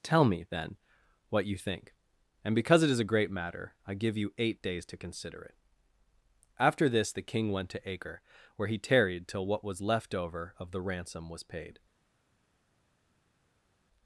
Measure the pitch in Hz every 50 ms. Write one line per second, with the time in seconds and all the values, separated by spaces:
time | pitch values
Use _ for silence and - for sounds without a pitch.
0 | - - 156 165 147 110 90 82 82 _ 95 82 78 - 104 _ _ _ _ _
1 | _ _ _ _ _ _ - 104 92 104 98 92 - 104 90 - - - _ _
2 | _ _ _ _ _ _ _ _ _ 107 110 117 110 - 165 170 160 147 131 117
3 | 113 98 110 107 104 90 95 90 85 85 - 92 90 90 _ _ _ - 98 98
4 | 110 113 104 107 104 98 _ - 117 113 104 _ - 98 90 87 82 - - -
5 | - 87 78 - - 85 85 87 85 - _ _ _ _ _ _ _ _ _ _
6 | _ _ _ _ _ _ _ _ _ _ _ - 123 147 156 - 165 135 117 110
7 | 104 - - 98 90 - - 113 110 107 98 95 95 - - 98 - 98 92 87
8 | - 80 80 - _ _ - - - - _ - 104 98 110 104 - - 135 127
9 | 107 92 90 87 87 - - 101 95 98 104 104 - 104 95 90 98 104 113 110
10 | - _ - 95 87 85 82 85 85 85 - _ 92 87 92 95 90 98 92 90
11 | 87 - - 87 82 82 82 82 - - - 82 76 - - _ _ _ _ _
12 | _ _ _ _ _ _ _ _ _ _ _ _ _ _ _ _ _ _ _ _
13 | _ _ _ _ _ _ _ _ _ _ _ _ _ _ _ _ _ _ _ _
14 | _